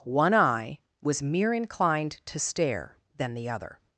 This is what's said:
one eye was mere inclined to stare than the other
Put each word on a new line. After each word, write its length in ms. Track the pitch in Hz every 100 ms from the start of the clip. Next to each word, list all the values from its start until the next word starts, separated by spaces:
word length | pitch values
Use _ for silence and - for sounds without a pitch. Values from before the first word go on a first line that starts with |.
one 300 | 120 135 165
eye 460 | 220 156 117 110 143 _ _
was 200 | 143 143
mere 300 | 143 170 214
inclined 680 | 233 226 - 180 156 151 - -
to 120 | 151
stare 580 | - - 151 101 65 _ _ -
than 180 | 127
the 140 | 117 120
other 320 | 113 - - _